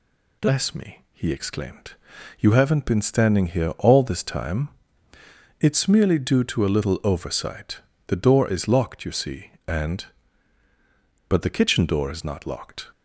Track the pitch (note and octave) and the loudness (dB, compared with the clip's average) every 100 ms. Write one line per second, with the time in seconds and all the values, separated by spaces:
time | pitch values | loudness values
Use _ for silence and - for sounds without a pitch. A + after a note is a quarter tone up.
0 | _ _ _ _ C3+ C3+ - - - - | _ _ _ _ 0 0 -2 -8 -14 -20
1 | _ _ E2 C#2 - - C2 - - - | _ _ -4 -4 -8 -10 -10 -14 -20 -20
2 | _ - - - G#2+ A#2+ C#3 D3+ - A2 | _ -20 -20 2 4 6 4 2 2 -2
3 | - - A2 G#2 F2 E2+ E2 - A2 C3+ | 0 2 4 4 2 0 -4 2 4 6
4 | B2+ F2+ - - B1+ G2 C#3+ _ _ _ | 4 -6 -6 -8 -6 -6 -6 _ _ _
5 | _ - - - _ _ D3+ - - G#3+ | _ -20 -20 -20 _ _ 0 0 2 4
6 | G3+ D#3+ B2+ C3 B2 - G2 G#2 G2+ F#2+ | 4 0 2 0 0 0 0 2 0 0
7 | G#2 F2 - - - - - - _ _ | 0 -2 -2 -6 -8 -12 -16 -18 _ _
8 | - F2+ B2 C3+ - F2+ - B2+ A2+ - | -6 2 4 4 2 -2 0 0 0 -8
9 | - - D2 C2+ - _ - E2 D2+ F#2 | -10 -8 -10 -10 -16 _ -6 -4 -4 -6
10 | - _ _ _ _ _ _ _ _ _ | -10 _ _ _ _ _ _ _ _ _
11 | _ _ _ F#2 F2+ - A3+ - E2 D#2 | _ _ _ -2 0 0 0 2 0 0
12 | C#2 D#2 D2+ C#2+ - - - - - _ | -4 -8 -10 -10 -10 -12 -12 -18 -20 _